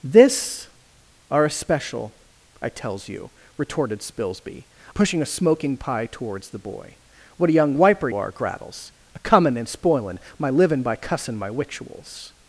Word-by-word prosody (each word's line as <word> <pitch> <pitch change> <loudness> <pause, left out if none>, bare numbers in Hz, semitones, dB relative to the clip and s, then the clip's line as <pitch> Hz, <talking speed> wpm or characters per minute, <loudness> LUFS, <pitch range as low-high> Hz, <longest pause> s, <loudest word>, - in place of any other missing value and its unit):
'This 245 - +6 0.6
are 150 +1 +4
a 150 - -1
special, 150 -8 -3 0.5
I - - -5
tells 95 -1 -9
you,' - - -12 0.3
retorted - - -4
Spilsby, - - -8 0.3
pushing 190 -6 +2
a 145 - -4
smoking 155 -5 +1
pie 120 -3 -4
towards 100 -5 -10
the 110 - -11
boy; 100 0 -14 0.4
'what 175 0 +2
a 160 - +4
young 150 -2 +4
wiper 195 +1 +5
are, - - -4
Grattles, - - -8 0.2
a - - -12
comin' 170 - +5
and 115 -1 -6
spoilin' 120 - -1 0.2
my 145 -3 -1
livin' 155 -2 +3
by 115 -2 -1
cussin' 115 +1 -5
my 100 -2 -7
wictuals. 140 +7 -9
145 Hz, 155 wpm, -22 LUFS, 115-170 Hz, 0.6 s, This